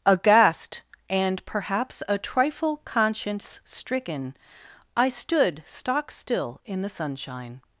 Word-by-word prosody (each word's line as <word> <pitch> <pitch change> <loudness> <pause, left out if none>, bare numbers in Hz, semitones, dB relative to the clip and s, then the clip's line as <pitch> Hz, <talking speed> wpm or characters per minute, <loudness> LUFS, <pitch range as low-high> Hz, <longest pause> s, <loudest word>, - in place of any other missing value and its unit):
Aghast 200 -1 +6 0.3
and 190 0 0
perhaps 210 +4 -3
a 205 0 +2
trifle 300 +8 0
conscience 215 -2 -1
stricken, 155 - -5 0.6
I 250 +2 +5
stood 240 - +1
stock 290 +4 -2
still 125 - -3
in 190 -2 -4
the 200 - -3
sunshine. 130 -7 -7
200 Hz, 110 wpm, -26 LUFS, 165-245 Hz, 0.6 s, Aghast